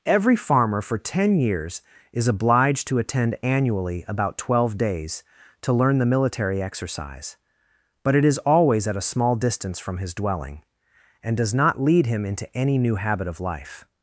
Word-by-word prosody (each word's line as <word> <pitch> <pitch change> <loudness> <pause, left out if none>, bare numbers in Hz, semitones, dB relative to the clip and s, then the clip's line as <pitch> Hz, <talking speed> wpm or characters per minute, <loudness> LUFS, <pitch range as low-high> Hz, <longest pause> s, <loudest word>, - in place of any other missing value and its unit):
Every 220 +5 +5
farmer 115 - +2
for 115 +1 -4
ten 195 - +1
years 95 - -2 0.3
is 120 0 -1
obliged 125 +5 +3
to 130 - 0
attend 115 0 -1
annually 105 -10 -1
about 100 -2 -3
twelve 120 -4 0
days 85 -8 -4 0.4
to 130 - 0
learn 130 +3 +3
the 125 - +2
military 120 -7 0
exercise, 70 -6 -9 0.7
but 135 +1 +3
it 145 - +5
is 150 -2 +4
always 145 -9 +4
at 105 - -2
a 100 - -5
small 120 +5 +1
distance 110 -6 -3
from 95 -1 -7
his 90 -2 -7
dwelling, 80 -7 -5 0.6
and 115 0 -3
does 115 -2 -1
not 135 0 +3
lead 160 +2 +4
him 110 -3 -2
into 100 0 -6
any 135 +2 +1
new 120 -3 +1
habit 105 -2 -3
of 85 0 -9
life. 90 -5 -8
115 Hz, 170 wpm, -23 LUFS, 95-130 Hz, 0.7 s, Every